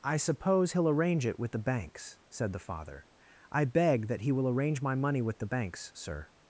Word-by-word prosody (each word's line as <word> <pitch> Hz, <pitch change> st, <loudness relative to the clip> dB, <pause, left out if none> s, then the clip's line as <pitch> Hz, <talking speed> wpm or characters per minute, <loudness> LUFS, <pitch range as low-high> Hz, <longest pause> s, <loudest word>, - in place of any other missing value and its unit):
"I -, -, +1 dB
suppose 180 Hz, +4 st, +2 dB
he'll 175 Hz, -3 st, +4 dB
arrange 160 Hz, -1 st, +3 dB
it 115 Hz, -, -1 dB
with 120 Hz, -1 st, -5 dB
the 115 Hz, -, -3 dB
banks," 110 Hz, -8 st, -5 dB
said -, -, -4 dB
the -, -, -7 dB
father. -, -, -11 dB, 0.4 s
"I 150 Hz, +1 st, +3 dB
beg 135 Hz, -6 st, +3 dB
that 115 Hz, -3 st, -3 dB
he 140 Hz, +6 st, +1 dB
will 130 Hz, -1 st, +1 dB
arrange 135 Hz, +3 st, +1 dB
my 135 Hz, -1 st, 0 dB
money 140 Hz, 0 st, +1 dB
with 110 Hz, -2 st, -2 dB
the 110 Hz, -, -5 dB
banks, 110 Hz, -5 st, -5 dB
sir. 75 Hz, 0 st, -10 dB
135 Hz, 210 wpm, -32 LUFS, 115-155 Hz, 0.4 s, he'll